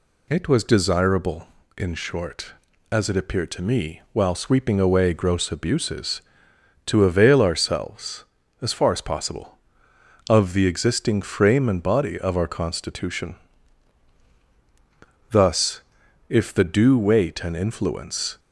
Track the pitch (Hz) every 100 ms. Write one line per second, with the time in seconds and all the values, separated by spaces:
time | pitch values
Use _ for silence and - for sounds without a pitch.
0 | _ _ _ 165 165 127 - 107 90 87
1 | 92 95 90 80 - _ _ - 90 82
2 | - 87 87 - - - _ _ _ 110
3 | 101 95 - 98 80 - 90 127 78 82
4 | _ - 92 87 - 131 - 98 95 92
5 | 92 82 92 87 - 80 80 143 - -
6 | - - _ _ _ _ _ _ - 110
7 | 95 87 117 143 98 80 - 82 50 104
8 | - - _ _ _ _ 117 - 135 90
9 | - 78 - 80 50 _ _ _ _ _
10 | _ _ - 110 95 98 95 85 123 -
11 | - 104 - - 101 135 127 90 92 120
12 | 135 85 92 90 85 - 82 - - -
13 | 90 - 87 87 _ _ _ _ _ _
14 | _ _ _ _ _ _ _ _ _ _
15 | - _ _ 107 92 - - - _ _
16 | _ _ _ 120 - - 85 101 120 131
17 | 101 110 82 - 85 82 101 - 92 -
18 | - - - - _